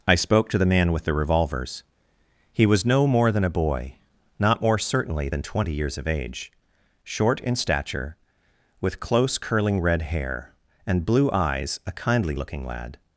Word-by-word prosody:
I 90 - +8
spoke 100 +6 +3
to - - +1
the 95 - +3
man 90 -2 +4
with 80 - -2
the 80 - -1
revolvers. 75 -3 -1 0.7
He 115 - +4
was 105 -3 +3
no 135 +3 +4
more 120 -4 +4
than 105 -2 0
a 90 - +2
boy, 70 -6 -3 0.4
not 105 +3 +3
more 110 -1 +3
certainly 100 - -2
than 70 +1 -4
twenty 105 -7 -3
years 75 -2 -4
of - - -8
age, 70 -6 -5 0.5
short 115 +5 0
in 125 -1 -1
stature, 75 - -2 0.7
with - - -3
close 125 +2 +1
curling 105 -3 0
red 85 -1 +1
hair 75 -5 -6 0.3
and 90 -3 0
blue 130 +7 +3
eyes 70 -7 -1
a - - -6
kindly 115 -11 -1
looking 70 -1 -8
lad. - - -10
85 Hz, 175 wpm, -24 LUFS, 75-110 Hz, 0.7 s, I